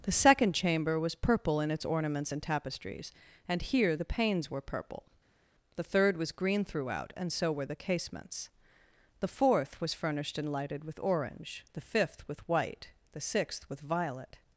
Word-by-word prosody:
The 195 - -1
second 260 -3 +9
chamber 160 -2 +2
was 165 0 0
purple 165 -5 +2
in 150 - 0
its 155 0 -2
ornaments 150 -3 -1
and 145 +1 -4
tapestries, 145 -4 -5 0.4
and 175 -1 0
here 210 - +3
the 170 - -4
panes 195 - 0
were 135 -3 -5
purple. - - -8 0.7
The 170 - -2
third 195 +1 +4
was 160 -2 -2
green 195 +2 +1
throughout, 145 -8 -5
and 180 -2 -4
so 165 0 +1
were 140 -2 -4
the 150 +2 -7
casements. 180 -3 -4 0.7
The - - -1
fourth 255 - +3
was 165 -3 -1
furnished 150 -2 -3
and 150 0 -3
lighted 140 +1 -4
with 160 -1 -10
orange, 160 - -2
the - - -8
fifth - - 0
with - - -10
white, - - -1 0.2
the - - -10
sixth - - -1
with 140 +2 -9
violet. 150 -4 -4
160 Hz, 175 wpm, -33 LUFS, 150-180 Hz, 0.7 s, second